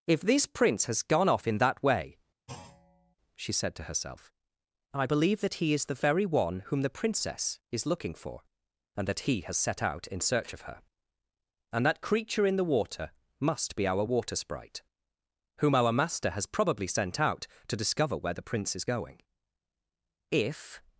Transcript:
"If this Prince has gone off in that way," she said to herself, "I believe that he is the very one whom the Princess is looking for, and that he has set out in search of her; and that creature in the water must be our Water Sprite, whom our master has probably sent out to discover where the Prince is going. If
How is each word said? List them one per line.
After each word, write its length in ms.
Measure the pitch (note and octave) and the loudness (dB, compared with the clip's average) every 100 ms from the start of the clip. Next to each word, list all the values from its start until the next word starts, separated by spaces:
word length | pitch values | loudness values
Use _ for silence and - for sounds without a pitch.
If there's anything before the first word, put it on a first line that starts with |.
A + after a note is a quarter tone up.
| - | 2
"If 140 | D#3+ | 2
this 240 | F#3 C#4 | 4 2
Prince 400 | - - A3+ G#2+ | 2 4 4 4
has 180 | - A2 | 0 -2
gone 260 | - D#3 F#3+ | 2 2 4
off 180 | A#2 - | 2 2
in 100 | G#2+ | 2
that 220 | B2 - | 2 2
way," 340 | C#3 A2 C#2 - _ _ - - - - _ _ _ _ _ | 2 2 -2 -14 _ _ -16 -16 -16 -20 _ _ _ _ _
she 180 | - - | -10 -4
said 220 | - F#2 - | -2 -2 -6
to 80 | |
herself, 480 | D#2+ D#2+ C#2+ B1+ - _ _ _ _ _ _ | -6 -6 -6 -12 -18 _ _ _ _ _ _
"I 120 | C#3+ | -2
believe 360 | C3 D3 F3 G#3 | 2 4 4 2
that 140 | G3 | -2
he 180 | - D#3+ | 0 0
is 140 | D3 - | 0 0
the 140 | C#3 | 0
very 260 | D3 D#3+ G3+ | 2 2 2
one 340 | C#3+ F2 F#2 | 2 2 -2
whom 220 | - C#3 | -2 -2
the 160 | C3+ - | -2 -2
Princess 600 | A3 - - B2 - - _ | -2 -2 -4 -4 -6 -6 _
is 140 | A#2 D3 | -4 -2
looking 280 | E3 G2 | -2 -4
for, 300 | D#2 C#2 A#1 _ _ _ _ _ - | -8 -10 -12 _ _ _ _ _ -4
and 120 | G2 | -2
that 120 | G2 | -2
he 200 | - A2+ | 0 0
has 140 | - F2+ | -2 -2
set 260 | - - | -2 -2
out 240 | G2+ D2 - | -2 -4 -8
in 120 | F#2 | -4
search 320 | - A#2+ E2 | 0 0 -2
of 100 | D#2 | -12
her; 200 | - A#1 _ _ _ _ _ _ _ _ _ | -14 -16 _ _ _ _ _ _ _ _ _
and 140 | A#2 C3+ | 0 0
that 160 | - | 0
creature 440 | - G#3+ G#3+ - G3+ | 0 0 2 2 2
in 100 | F#3+ | 2
the 120 | F3+ | 4
water 440 | B2+ F#2 - D#2 _ _ _ | 2 2 -4 -10 _ _ _
must 360 | D3 D#3 - - | -2 0 -4 0
be 100 | F#2+ | 2
our 180 | F#2+ | 2
Water 320 | G#2+ B2 G#2 | 2 0 0
Sprite, 480 | - - C2+ A1+ - _ _ _ _ _ _ _ - | -6 -6 -10 -10 -16 _ _ _ _ _ _ _ 0
whom 140 | D3 | 2
our 200 | C3+ A#2+ | 4 4
master 380 | A#2 E3 - G2 | 4 0 -2 -2
has 160 | F#2 G2+ | -2 -4
probably 400 | - F#3+ G#2+ G2 | 0 0 0 -2
sent 320 | - F#2+ F2 | 0 0 0
out 280 | D3+ - - - - | 0 0 -8 -16 -8
to 80 | G#2+ | -4
discover 400 | G#2+ - D3+ E2 | -2 0 0 0
where 180 | E2+ | -2
the 80 | E2+ | -4
Prince 320 | - A2+ F#2+ | -4 -4 -2
is 100 | F2+ | -4
going. 380 | - A#2+ C#2+ - _ _ _ _ _ _ _ _ _ _ _ | -2 -4 -6 -12 _ _ _ _ _ _ _ _ _ _ _
If 500 | D#3+ A2 D#3 - - - | 0 0 -4 -14 -20 -20